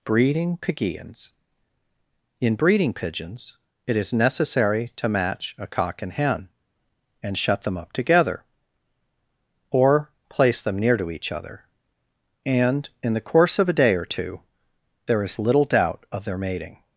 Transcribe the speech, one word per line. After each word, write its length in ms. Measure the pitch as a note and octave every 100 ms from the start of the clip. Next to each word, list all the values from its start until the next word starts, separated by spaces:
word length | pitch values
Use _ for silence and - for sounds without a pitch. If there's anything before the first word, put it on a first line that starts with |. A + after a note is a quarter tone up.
BREEDING 540 | - A2 C3 D3+ F3 E3+
PIGEONS. 760 | - D#3 G2+ D#2+ - - - _ _ _ _ _ _ _ _ _ _ _
In 160 | A#2+
breeding 360 | A2 E3 G#3 D3+
pigeons, 680 | - F2 - E2+ - - - _ _
it 100 | -
is 160 | A2 G2
necessary 800 | A#2 A#2+ - D#3 C3+ G#2 G#2+ A#2
to 120 | - A2+
match 480 | G#2 F2+ - - -
a 80 | G2
cock 340 | - F2+ -
and 120 | F#2+
hen, 360 | F2+ C#3+ E2+ F#2+ _ _ _ _ _ _ _
and 160 | G2+ G2
shut 240 | - G2+
them 160 | - F#2
up 160 | -
together, 500 | - B2 F3 C3 - _ _ _ _ _ _ _ _ _ _ _ _ _
or 380 | C3 C3 D3 D3 _ _
place 320 | - B2+ A#2
them 160 | - G2
near 180 | A2+ A#2
to 160 | E2+
each 220 | E2 -
other, 320 | E2 F#2 - _ _ _ _ _ _ _ _ C3+
and 420 | B2+ B2 C#3 - _
in 80 | A#2+
the 80 | A2
course 400 | - D#3+ E3+ -
of 80 | F3+
a 60 |
day 200 | D3+ B2+
or 120 | F2+ E2+
two 340 | - F2 F2 _ _ _ _ _ _ -
there 180 | A2
is 120 | G2+ -
little 280 | A2 C#3
doubt 420 | C#3+ A#2 E2+ D#2+ _
of 120 | G#2
their 140 | G#2 F#2+
mating. 400 | F#2+ F#2 D#2+ - _